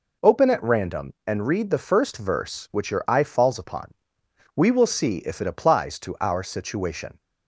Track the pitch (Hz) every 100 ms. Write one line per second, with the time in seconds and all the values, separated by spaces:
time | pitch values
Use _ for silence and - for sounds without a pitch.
0 | _ _ 196 226 269 247 113 113 92 80
1 | 69 - - 104 107 185 214 143 - 196
2 | 277 - 98 73 - - - 104 - 98
3 | - 127 147 - 127 113 - 71 - _
4 | _ _ _ _ _ - 196 247 226 -
5 | 139 90 - - 90 - 160 135 71 -
6 | - - 101 90 95 101 - 107 90 80
7 | - - _ _